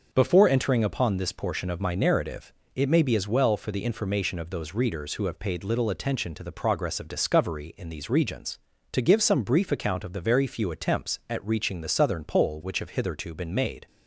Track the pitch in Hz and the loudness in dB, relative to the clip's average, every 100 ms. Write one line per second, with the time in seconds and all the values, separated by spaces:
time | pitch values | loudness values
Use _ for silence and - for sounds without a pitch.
0 | _ - 123 180 202 131 - 123 107 - | _ 2 6 8 8 4 4 2 2 2
1 | 120 95 90 - 92 82 92 87 92 90 | 0 2 -2 -4 -4 -2 -4 -2 -2 0
2 | 156 117 76 53 - _ _ - 135 165 | 2 2 -2 -8 -12 _ _ -2 2 4
3 | 135 110 101 123 123 107 - 98 120 - | 4 2 2 2 2 2 -2 -2 -2 -2
4 | 98 101 95 85 82 87 80 98 123 78 | 0 0 0 -4 -4 -6 -4 0 0 -2
5 | 73 - 98 - 104 87 98 117 113 90 | -6 -2 -4 -2 -4 -4 -2 0 0 -2
6 | 139 135 87 78 82 - 117 92 85 - | -2 -2 -4 -6 -10 -2 0 0 -2 -4
7 | 78 78 - 170 110 78 76 - 87 78 | -8 -6 2 2 2 -6 -8 -10 -8 -8
8 | 73 139 143 65 - - _ _ _ - | 0 0 0 -4 -12 -16 _ _ _ -2
9 | 120 214 - 170 104 143 196 147 - 92 | 4 4 4 2 4 2 2 -2 0 -2
10 | 90 92 90 127 135 - 101 78 - 160 | -4 -4 2 2 2 -2 -2 -2 -2 -2
11 | - - - 117 104 113 - 90 80 - | -2 -10 -6 -6 -2 -2 -2 -4 -4 0
12 | 143 87 78 190 90 78 90 - 80 - | 0 0 0 2 2 0 -6 -6 -4 -4
13 | 98 78 90 80 82 101 113 65 - _ | -4 -4 -8 -6 -4 -2 -2 -6 -16 _